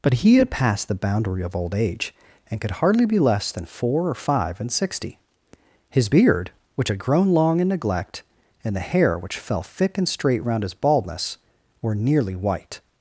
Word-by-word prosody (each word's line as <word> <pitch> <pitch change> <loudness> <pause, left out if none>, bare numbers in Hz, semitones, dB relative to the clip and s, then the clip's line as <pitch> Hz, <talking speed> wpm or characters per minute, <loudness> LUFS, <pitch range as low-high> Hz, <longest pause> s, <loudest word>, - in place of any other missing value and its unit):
But 140 -3 +3
he 220 - +7
had 260 -1 +5
passed 115 -6 0
the 105 - -2
boundary 100 -1 -2
of 90 +2 -8
old 90 +1 -4
age, 105 -4 -2 0.3
and 110 - -6
could 110 -1 -5
hardly 200 - +3
be 220 -2 +2
less 115 - +2
than 90 - -9
four 130 - -2
or 170 - -2
five 95 - -2
and 120 +3 -6
sixty. 195 +8 -3 0.7
His 125 -6 +1
beard, - - +4 0.2
which - - -1
had 105 -2 -2
grown 150 - +2
long 165 0 +4
in 180 - +2
neglect, 105 - -3 0.4
and 110 -3 -4
the 95 - -4
hair 170 - +2
which 95 +3 -8
fell - - -4
thick 190 +1 -2
and 185 -2 0
straight 130 -7 0
round 115 -2 -1
his 90 -2 -6
baldness, 145 +3 0 0.4
were 110 -2 -2
nearly 115 -2 +1
white. 95 -1 -5
115 Hz, 195 wpm, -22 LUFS, 100-165 Hz, 0.7 s, he